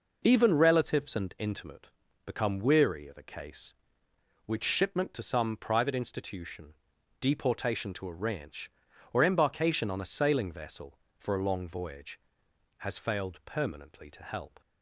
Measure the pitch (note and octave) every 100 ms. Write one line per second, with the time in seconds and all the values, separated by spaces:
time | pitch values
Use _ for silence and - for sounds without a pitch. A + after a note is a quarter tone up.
0 | _ _ A3 B3 A#3 D3+ E3 E3 - D3
1 | C#3 G#2+ F#2+ - G#2+ G2 D2+ C#2 - _
2 | _ _ - - G#2+ G2 A2+ D#3 B2 D#2
3 | C#2+ - - - D2 - - _ _ _
4 | _ _ _ _ - A2 - - F#3+ F3+
5 | F#3 - - B2 A2+ A2 - A2+ B2 C3
6 | A#2+ - - F#2 E2+ - D2+ - _ _
7 | _ _ C3 D3 C3 A2+ B2 A2+ G#2 F#2
8 | F#2 E2+ A2 F#2 D2+ - - _ _ _
9 | - A#2+ E3 E3+ D3 - E3 D#3 G#2+ F#2+
10 | F#2 - D3 C#3+ F#2 D#2+ D2+ - C#2+ _
11 | _ _ - G2 G2 F#2 F2+ F2+ F2 C#2+
12 | D2 - _ _ _ _ _ _ G2+ -
13 | - G#2 F#2+ F2+ - D3+ C3 D2 D2 -
14 | D2+ - - G2 C#2 - _ _